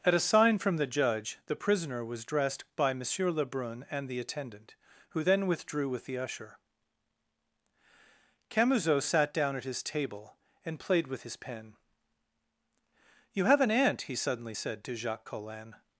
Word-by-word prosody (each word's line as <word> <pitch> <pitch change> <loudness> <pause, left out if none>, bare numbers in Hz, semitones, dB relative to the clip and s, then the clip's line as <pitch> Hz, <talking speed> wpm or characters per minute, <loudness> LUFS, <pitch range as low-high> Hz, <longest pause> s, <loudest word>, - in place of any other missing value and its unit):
At 180 -1 +6
a - - +5
sign 220 +4 +7
from 195 -3 0
the 150 -2 +1
judge 120 -5 0
the 150 - -2
prisoner 165 -13 0
was 115 0 -7
dressed 140 -1 -1
by 140 -3 +3
Monsieur 130 +9 -1
Lebrun 130 -6 -3
and 140 -2 -4
the 125 -1 -4
attendant, 120 -5 -8 0.4
who 160 - -2
then 195 +3 +4
withdrew 150 -5 -1
with 125 -2 -5
the 130 -1 -5
usher. 130 -2 -7 1.9
Camusot 215 - +4
sat 150 -1 +3
down 140 -4 +1
at 130 - -8
his 130 -1 -3
table 120 -9 -5 0.3
and 160 -2 -7
played 170 -6 +2
with 130 -1 -7
his 120 -1 -8
pen. 110 -3 -12 1.6
"You 190 - +1
have 280 +7 +7
an 265 -5 +4
aunt," 260 +5 +4
he 130 - -7
suddenly 120 -2 -2
said 105 0 -5
to 125 - -6
Jacques 110 -1 -5
Collin. 110 +1 -10
135 Hz, 160 wpm, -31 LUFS, 120-165 Hz, 1.9 s, sign